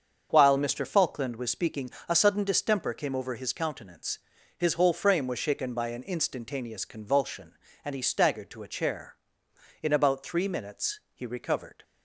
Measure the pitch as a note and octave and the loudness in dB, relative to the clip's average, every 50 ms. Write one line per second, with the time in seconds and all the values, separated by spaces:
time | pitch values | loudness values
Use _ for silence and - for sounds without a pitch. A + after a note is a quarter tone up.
0 | _ _ _ _ _ _ - D#3 C#3+ C#3 C#3 C#3 C#3+ C#3 - - C3+ - - G3+ | _ _ _ _ _ _ 6 8 8 8 6 4 2 -2 -2 -4 -6 2 4 4
1 | F#3 D3+ - - C3+ B2 A#2 A2 B2 A#2 - _ F3+ E3 - C#3+ C3 B2 - - | 4 4 0 -4 -4 -4 -4 -6 -6 -6 -2 _ -2 -2 -2 -4 -8 -8 -12 -14
2 | - - E3+ - - G#3 F#3+ G3+ G3+ G3 F3+ - - - G#3+ F#3+ - - - - | -6 -2 0 4 4 4 4 2 -2 0 0 0 2 0 0 0 0 -4 -4 -4
3 | D#3 C#3 C3+ C3 B2+ C3 B2 A2 B2+ A#2+ - - E3 D#3 D3+ - A#2 F#2 F2 - | -4 -4 -4 -4 -4 -4 -6 -6 -6 -8 -4 -2 -4 -4 -4 -8 -14 -16 -16 -12
4 | - - - - _ _ _ _ _ _ _ _ F3 E3 D#3 E3 F3+ F3+ E3 - | -8 -8 -8 -10 _ _ _ _ _ _ _ _ 0 0 4 4 4 4 4 4
5 | - G3+ F#3+ D#3 C3 B2 B2 - - D#3 C#3 - C#3 B2+ A#2+ A#2 A#2 A#2+ A#2 A#2+ | 4 4 4 4 2 -2 -4 -2 0 -2 0 0 -2 -4 -2 -2 -2 -2 -4 -6
6 | C3+ F#3+ F#3 E3 - - - B2 A2+ - C#3+ C3+ A#2+ A#2 A2 G2+ - _ - A2 | -6 -4 -4 -2 -2 -4 -4 -8 -8 -6 -6 -6 -6 -6 -8 -10 -10 _ -10 -12
7 | G#2+ G2+ C3+ C#3+ B2+ - - - F2+ E2 _ _ _ - - _ _ D3 C#3 C3+ | -2 2 2 2 2 0 -8 -12 -14 -18 _ _ _ -20 -20 _ _ -8 -6 -4
8 | A#2+ - - - F#3 D#3 A#2+ A2 G2 _ - A#2 G#2 G2+ - - E3+ C#3+ A2 E2+ | -4 -4 2 2 2 2 2 -2 -10 _ -10 -12 -10 -10 -6 -2 -2 -2 -2 -4
9 | D#2 - - _ _ _ _ _ _ _ _ _ - - - _ - D3+ D3 C#3+ | -12 -16 -20 _ _ _ _ _ _ _ _ _ -20 -20 -16 _ 0 2 4 4
10 | C#3+ C#3 C3+ C3 - - - E3+ F#3+ G3 F#3 C3+ G2+ G2+ G#2 _ - - - - | 4 4 4 0 -6 -4 -2 -2 -2 0 -2 -4 -6 -8 -8 _ -6 -6 -6 -8
11 | _ _ _ _ B2+ A2 A#2+ A#2+ - - D#3 A2+ E2+ - - _ - _ _ _ | _ _ _ _ -6 -6 -6 -8 -2 -2 -2 -2 -2 -12 -18 _ -20 _ _ _